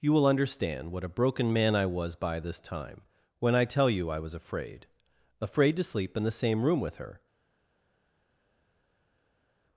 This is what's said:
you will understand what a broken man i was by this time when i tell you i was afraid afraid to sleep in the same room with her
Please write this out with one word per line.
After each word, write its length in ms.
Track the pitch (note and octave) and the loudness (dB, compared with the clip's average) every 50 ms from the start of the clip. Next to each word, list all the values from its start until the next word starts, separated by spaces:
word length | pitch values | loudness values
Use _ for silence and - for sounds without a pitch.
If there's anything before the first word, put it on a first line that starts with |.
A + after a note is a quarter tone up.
| - | 2
you 80 | D3 D3+ | 4 4
will 120 | D#3 C#3 | 6 6
understand 640 | C#3 C3+ C3 C#3 C3+ - - G2+ E2+ D2+ B1+ C#2+ E2+ | 4 4 4 0 -2 -2 -4 -4 -4 -4 -6 -8 -6
what 120 | F2+ F#2 E2+ | -6 -6 -6
a 120 | F2 E2+ | -6 0
broken 380 | - B2 C3+ C3 - A#2+ A#2 A2+ | 2 2 2 2 0 0 2 2
man 220 | A2+ A2 A2 G#2+ | 4 4 4 4
i 100 | G2+ G2 | 2 2
was 300 | F#2 F2+ F2 E2+ E2+ E2 | 2 0 -2 -2 -4 -4
by 240 | - F#2+ E2+ E2 E2 | -4 -4 -2 -2 -4
this 200 | D#2+ E2+ E2 - | -4 -6 -8 -8
time 440 | - - F#2 D#2 C#2 - - - - _ _ _ _ _ _ | -10 -10 -8 -8 -8 -10 -14 -18 -20 _ _ _ _ _ _
when 160 | _ B2 A#2+ A#2+ | _ 0 2 4
i 120 | B2 B2 | 2 2
tell 220 | A#2 - C#3 C#3 | 0 2 2 2
you 220 | B2+ A2 F#2 F2 E2 | 2 2 0 -2 -2
i 80 | D#2 | -4
was 160 | D#2 D#2+ D#2+ E2 | -4 -6 -8 -10
afraid 540 | E2 _ - - E2+ C2 A1 - - - _ _ _ _ _ _ _ _ _ _ _ A2+ | -12 _ -6 -6 -6 -6 -8 -12 -16 -20 _ _ _ _ _ _ _ _ _ _ _ -10
afraid 320 | - - D3+ C#3 D3 D#3+ | -4 2 4 4 4 4
to 80 | F3 | 0
sleep 360 | F3+ - - A2 F#2+ F#2 - | -4 -4 -4 -4 -4 -4 -4
in 80 | G#2+ G#2+ | -2 -2
the 80 | A2+ | -2
same 300 | A2 - - A#2 A2 A2 | -2 0 0 0 0 2
room 180 | A#2 D3 F3 C#3+ | 2 0 0 0
with 160 | F#2+ D#2 - | -2 -4 -6
her 240 | - B1+ G#1+ - - _ _ _ _ _ _ _ _ _ _ _ _ _ _ _ _ _ _ _ _ _ _ _ _ _ _ _ _ _ _ _ _ _ _ _ _ _ _ _ _ _ _ _ _ _ _ _ _ _ _ _ | -10 -14 -14 -14 -20 _ _ _ _ _ _ _ _ _ _ _ _ _ _ _ _ _ _ _ _ _ _ _ _ _ _ _ _ _ _ _ _ _ _ _ _ _ _ _ _ _ _ _ _ _ _ _ _ _ _ _